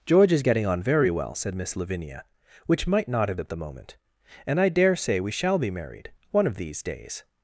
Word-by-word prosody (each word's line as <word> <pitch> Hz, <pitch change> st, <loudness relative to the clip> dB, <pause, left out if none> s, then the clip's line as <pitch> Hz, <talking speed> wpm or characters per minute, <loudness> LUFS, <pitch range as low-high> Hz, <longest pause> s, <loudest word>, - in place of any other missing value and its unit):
'George 185 Hz, +3 st, +7 dB
is 155 Hz, -4 st, +3 dB
getting 115 Hz, -5 st, +2 dB
on 90 Hz, -2 st, -1 dB
very 135 Hz, -, +3 dB
well,' 85 Hz, -, -5 dB
said 100 Hz, -, -4 dB
Miss 90 Hz, -1 st, -5 dB
Lavinia 85 Hz, -7 st, -7 dB, 0.4 s
which 165 Hz, +1 st, +1 dB
might 205 Hz, 0 st, +1 dB
not 110 Hz, -4 st, 0 dB
have 95 Hz, -, -4 dB
at -, -, -8 dB
the -, -, -6 dB
moment 75 Hz, -5 st, -12 dB, 0.5 s
'and -, -, 0 dB
I 195 Hz, 0 st, +5 dB
dare 185 Hz, +2 st, +4 dB
say 95 Hz, -, -1 dB
we 100 Hz, +3 st, -4 dB
shall 185 Hz, -, +1 dB
be 105 Hz, -, -2 dB
married, 85 Hz, -5 st, -11 dB, 0.2 s
one 205 Hz, -1 st, +4 dB
of 100 Hz, -, -5 dB
these 80 Hz, -6 st, -7 dB
days. -, -, -9 dB
105 Hz, 225 wpm, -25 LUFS, -, 0.5 s, George